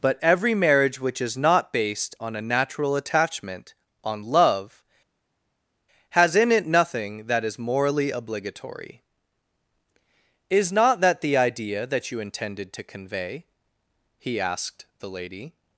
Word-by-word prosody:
But 135 0 +1
every 185 +8 +4
marriage 140 -7 +4
which 130 0 -4
is 120 0 -4
not 165 +6 +3
based 105 -1 -2
on 115 0 -8
a 105 - -6
natural 130 +5 -1
attachment, 155 - -2 0.3
on 110 -1 -6
love, 115 - +2 1.3
has 175 +1 +5
in 230 +2 +5
it 220 -6 +3
nothing 120 -11 0
that 115 -1 0
is 110 -2 -5
morally 140 +4 -1
obligatory. 110 -4 -10 1.5
Is 195 -1 +2
not 235 +4 +4
that 185 -2 +3
the 145 -3 0
idea 115 -4 -1
that - - -4
you 120 - -6
intended 100 -2 -9
to - - -11
convey?" 95 -1 -10 0.7
he - - -5
asked - - -5
the 100 - -11
lady. 95 - -12
130 Hz, 135 wpm, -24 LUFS, 105-165 Hz, 1.5 s, has